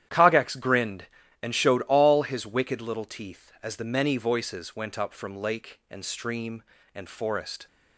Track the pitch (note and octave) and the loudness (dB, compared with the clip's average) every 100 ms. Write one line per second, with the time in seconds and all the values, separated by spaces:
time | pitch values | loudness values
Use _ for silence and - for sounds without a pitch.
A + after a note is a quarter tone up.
0 | _ - F3 D#3+ B2 C3 B2+ B2 A2+ F#2+ | _ 6 8 8 2 -4 2 2 2 -8
1 | - _ _ _ A#2 A#2 C#3+ B2+ - C#3 | -16 _ _ _ -6 2 4 2 4 6
2 | D3 D3 C#3+ B2+ G#2+ A#2 B2+ A#2+ A2+ A2 | 6 6 2 -6 -4 -4 -2 -6 -6 -8
3 | G#2+ - G2+ F2 _ _ - - A2+ B2+ | -8 -10 -12 -14 _ _ -12 -8 -4 -2
4 | D3 B2+ A2+ A#2+ A2+ F#2 E2+ - A2 G#2+ | 0 0 0 -2 -2 -10 -12 -10 -8 -6
5 | G2+ - G2+ G2 G#2 A2 - - _ G2 | -6 -6 -10 -6 -4 -6 -10 -20 _ -14
6 | - - A#2 A#2 A2+ A2+ _ _ _ G2+ | -12 -8 -6 -6 -8 -12 _ _ _ -16
7 | F#2 - A2 G2+ D#2+ - - _ _ | -16 -6 -2 -2 -4 -14 -18 _ _